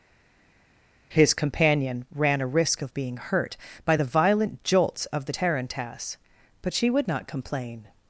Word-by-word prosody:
His 155 -2 +7
companion 145 -4 +1
ran 145 -1 +2
a 130 - -2
risk 160 +3 +2
of 135 -4 -8
being 125 -3 -5
hurt - - -2 0.3
by 160 - +4
the 155 -1 +1
violent 200 - +2
jolts 185 -1 +2
of 150 -2 -5
the 145 - -6
tarantass, 130 -7 -3 0.5
but 180 - -3
she 240 - +2
would 280 +3 +1
not - - -4
complain. 125 -5 -7
145 Hz, 150 wpm, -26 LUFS, 130-165 Hz, 0.5 s, His